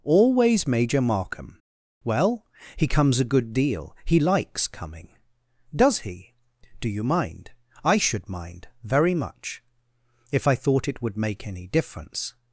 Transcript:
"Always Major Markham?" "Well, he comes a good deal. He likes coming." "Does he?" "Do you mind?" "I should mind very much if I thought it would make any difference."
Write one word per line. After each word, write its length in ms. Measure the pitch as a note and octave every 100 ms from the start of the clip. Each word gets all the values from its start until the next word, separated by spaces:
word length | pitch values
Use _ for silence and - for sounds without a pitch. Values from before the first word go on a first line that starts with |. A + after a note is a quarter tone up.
"Always 640 | - E3+ B3 B3+ A#3 A3+ -
Major 340 | A#2 A#2+ C#3
Markham?" 580 | A#2+ G2+ F#2 - C2 - _ _ _ _
"Well, 420 | A#2+ A2+ F#3 A#3+ _ _ - -
he 100 | C#3+
comes 320 | - C#3+ B2
a 60 |
good 280 | A#2+ C3+ A2+
deal. 420 | A#2 C#3+ F2+ C#2+ -
He 140 | - E3
likes 480 | D#3 F#3 - - -
coming." 500 | - E2 D#2+ E2+ _ _ _ _ _ _
"Does 240 | D3 C4+ -
he?" 340 | - F2+ - _ _ _ - -
"Do 100 | A2+
you 140 | G2+
mind?" 480 | A#2 F3 G2 E2 - - _ -
"I 140 | D3+ G#3+
should 320 | - A2 -
mind 380 | F2+ E2+ F2 - _
very 320 | G#2+ C3+ E3+
much 480 | F3 G2 - - - _ _ _ _ _ _ _
if 160 | C3+ C#3+
I 80 |
thought 340 | B2+ - C3+ -
it 120 | -
would 160 | A2+ G2+
make 300 | G#2+ G2+ G#2
any 200 | F#2 F#2
difference." 680 | D#3+ - - - - - _ _